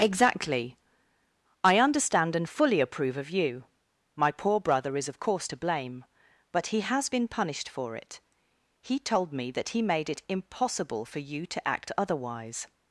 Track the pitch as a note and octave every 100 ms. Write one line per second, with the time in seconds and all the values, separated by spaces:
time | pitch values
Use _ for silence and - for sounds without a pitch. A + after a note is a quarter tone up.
0 | G#3+ F#3+ B3 F#3 D#3 B2+ A#2+ - _ _
1 | _ _ _ _ _ _ F#3 G3 C#4 D4
2 | - F#3+ E3 E3 E3+ - D4 F3+ B2+ -
3 | C3+ C3+ C#3+ F#3 D3+ B2 - _ _ _
4 | _ - D3 - G3 G#3 F3 C3+ C3+ C#3
5 | C3+ - - F#3 - C3 E3+ D#3+ B2+ B2
6 | - _ _ _ _ E3+ - A3 G3 C4
7 | C#4 B3+ A#3+ - F3+ C#3 - - A#2+ A2+
8 | - - _ _ _ _ _ _ - C4
9 | - G#3 F3+ C#3 B2 - - A#3 G#3+ D#3+
10 | D#3 D3 - F#3+ - - B3+ - E3 A2+
11 | A#2 D#3 C#3+ D3 E3+ - - C3 - -
12 | G3 D#3 A#2+ A#2 A2+ A#2 - _ _